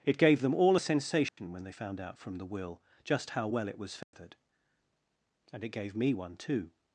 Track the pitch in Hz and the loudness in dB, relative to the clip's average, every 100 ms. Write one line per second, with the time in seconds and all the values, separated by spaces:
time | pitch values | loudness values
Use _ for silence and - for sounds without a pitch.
0 | - 135 160 143 131 156 185 185 - 151 | 0 6 6 8 4 6 6 6 4 0
1 | 139 165 139 - 92 90 92 - 104 95 | 0 0 0 -4 -10 -8 -10 -8 -8 -8
2 | 92 - - 92 92 101 90 85 _ _ | -10 -12 -12 -10 -8 -8 -8 -10 _ _
3 | - 143 - - 107 117 101 101 98 - | -2 -2 -2 -4 -2 -2 -4 -8 -12 -12
4 | - - 87 - _ _ _ _ _ _ | -16 -18 -20 -20 _ _ _ _ _ _
5 | _ _ _ _ _ 113 113 110 101 104 | _ _ _ _ _ -10 -8 -6 -6 0
6 | 131 107 90 90 - 131 82 _ _ | 0 0 -6 -10 -2 -2 -2 _ _